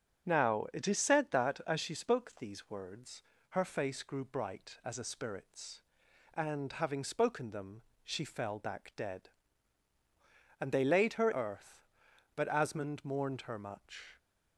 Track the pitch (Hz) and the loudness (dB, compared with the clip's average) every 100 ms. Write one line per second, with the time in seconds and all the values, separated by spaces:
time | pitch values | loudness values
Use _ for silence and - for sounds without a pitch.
0 | _ _ - 160 120 107 - 165 160 202 | _ _ 4 6 6 4 0 -2 0 2
1 | - 285 247 135 123 - - 160 - 156 | 6 6 6 2 2 -2 -2 -2 -2 -6
2 | - 247 - - 110 98 - 101 92 107 | 2 2 2 -12 -10 -10 -8 -8 -8 -12
3 | 127 - _ _ _ 185 180 - 139 135 | -14 -18 _ _ _ -2 0 0 -2 -2
4 | - 139 131 139 104 104 - - 127 120 | -6 -6 -4 -4 -4 -6 -14 -10 -8 -8
5 | 110 - 120 95 - - - - _ _ | -8 -6 -6 -6 -10 -16 -14 -16 _ _
6 | _ _ - - 156 147 135 - 160 139 | _ _ -10 -4 -2 -2 -4 -2 0 0
7 | 131 - 240 240 120 101 95 107 _ _ | -4 2 2 2 -6 -6 -8 -14 _ _
8 | - - - - 113 107 110 95 - - | -6 -4 -4 -2 -4 -2 -4 -6 -10 -6
9 | 107 92 - _ _ _ _ _ _ _ | -6 -6 -12 _ _ _ _ _ _ _
10 | _ _ _ - _ _ 139 135 135 175 | _ _ _ -20 _ _ 0 2 6 6
11 | 226 - 226 180 107 98 - - _ _ | 4 4 2 2 -2 -6 -14 -20 _ _
12 | _ _ _ - 147 147 151 156 147 147 | _ _ _ -4 0 2 2 0 -4 -4
13 | 139 139 135 127 - 110 101 101 _ - | -2 0 0 -4 -6 -8 -8 -12 _ -16
14 | - - _ _ _ | -16 -20 _ _ _